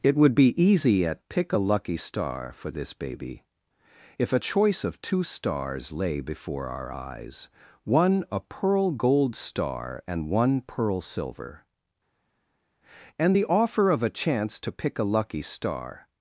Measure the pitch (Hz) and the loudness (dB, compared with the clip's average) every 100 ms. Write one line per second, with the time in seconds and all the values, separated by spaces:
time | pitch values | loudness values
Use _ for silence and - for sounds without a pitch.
0 | 139 143 147 123 131 - 185 190 131 98 | 4 6 6 8 6 6 4 6 6 4
1 | 82 80 _ - 175 110 98 104 - 82 | 2 -2 _ -4 0 0 2 0 0 -6
2 | - 107 76 64 64 - 78 73 69 - | -4 -4 -4 -6 -10 -10 -8 -8 -8 -8
3 | 69 64 64 64 _ _ _ _ _ - | -8 -8 -10 -12 _ _ _ _ _ -20
4 | - - 123 127 - 196 214 - 92 - | -20 -4 0 0 0 2 2 2 -4 -6
5 | - 185 175 - 107 73 67 67 62 78 | -2 -2 -2 -4 -4 -4 -4 -6 -6 -4
6 | 92 73 67 76 - 69 65 64 64 65 | -2 -2 -4 -8 -6 -6 -6 -8 -8 -10
7 | 65 57 57 - - _ - _ - 131 | -10 -12 -12 -14 -20 _ -20 _ 0 2
8 | 185 196 - 98 _ - 190 196 190 139 | 4 0 -2 -6 _ -4 0 2 0 0
9 | 123 143 135 - - - 76 62 62 65 | 2 4 2 -2 -6 -4 -4 -6 -8 -10
10 | - 85 76 101 123 135 - - 110 92 | -6 -4 0 2 2 2 -2 -4 -2 -2
11 | - - 67 - 62 - _ _ _ _ | -4 -6 -8 -8 -14 -14 _ _ _ _
12 | _ _ _ _ _ _ _ _ _ - | _ _ _ _ _ _ _ _ _ -20
13 | - - 165 196 - 185 226 - 196 143 | -20 0 4 4 4 2 2 2 4 4
14 | 113 - 170 120 107 - - - 151 - | 0 0 0 0 -2 -4 -8 -4 -4 -2
15 | 104 110 107 78 - - 107 67 64 - | 0 0 0 -6 -6 -6 -6 -6 -8 -14
16 | _ _ | _ _